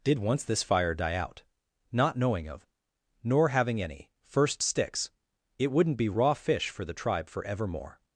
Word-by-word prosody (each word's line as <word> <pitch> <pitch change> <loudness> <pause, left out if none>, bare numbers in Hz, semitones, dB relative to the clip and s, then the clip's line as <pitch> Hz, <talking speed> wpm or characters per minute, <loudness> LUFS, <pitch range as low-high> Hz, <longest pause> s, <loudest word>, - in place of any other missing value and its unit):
Did 140 0 +3
once 120 +6 0
this 110 -2 +1
fire 90 -4 +2
die 80 +2 -2
out, 90 -2 -5 0.5
not 130 +4 +3
knowing 120 -11 0
of, 75 - -13 0.6
nor 145 +7 +5
having 125 -5 +1
any, 80 -7 -8
first 140 +1 +1
sticks, - - +1 0.5
it 135 +2 0
wouldn't 160 -1 +3
be 115 -2 +1
raw 100 - +4
fish - - 0
for - - -8
the - - -8
tribe - - -3
for - - -7
evermore. 100 -5 -6
115 Hz, 175 wpm, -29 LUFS, 90-135 Hz, 0.6 s, nor